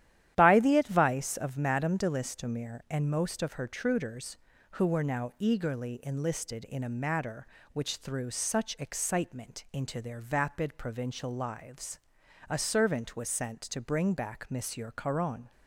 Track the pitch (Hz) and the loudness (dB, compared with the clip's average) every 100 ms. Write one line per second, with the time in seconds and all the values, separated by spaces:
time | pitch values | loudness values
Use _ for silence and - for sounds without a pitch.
0 | _ _ _ - 170 208 254 294 285 175 | _ _ _ 8 10 10 8 6 6 4
1 | 143 131 - - 143 131 143 135 160 185 | 4 2 -4 -4 -4 0 2 2 2 2
2 | 185 139 127 - 123 117 117 117 - 151 | 2 0 -4 -6 -4 -4 -6 -10 -6 -2
3 | 147 151 175 - 160 - 123 - 247 247 | 0 0 -2 -2 -6 -4 -6 -2 0 0
4 | 131 120 - - - _ _ - 180 165 | -2 -8 -12 -16 -20 _ _ 0 2 2
5 | 147 120 123 - 214 226 170 127 120 120 | 0 0 -4 -2 0 2 0 -2 -6 -8
6 | 143 139 160 160 - 113 - 135 123 120 | -6 -2 -2 -2 -6 -10 -8 -6 -4 -2
7 | 143 160 127 113 - - - 147 143 - | 0 -2 -2 -10 -16 -20 -8 -4 -4 -6
8 | - 135 123 - - 220 220 - 147 - | -6 -6 -4 -4 0 0 -2 -8 -8 -4
9 | - 180 170 127 110 - - 143 131 120 | 0 0 -2 -8 -12 -16 -8 -6 -4 -6
10 | 117 117 117 143 143 - 156 - 123 117 | -8 -10 -2 0 0 0 -4 -4 -6 -4
11 | 123 - 127 123 123 110 127 123 - - | -4 -4 -6 -4 -4 -6 -14 -12 -12 -12
12 | _ _ _ - - 151 - 220 220 135 | _ _ _ -20 -6 -2 0 4 4 2
13 | 117 - 117 - 117 113 - 135 120 151 | -2 -8 -6 -4 -4 -6 -8 -8 -2 2
14 | 185 160 110 113 - 131 - - 113 - | 2 0 -4 -8 -6 -4 -4 -8 -8 -6
15 | 143 147 170 117 123 _ | -2 0 0 -4 -12 _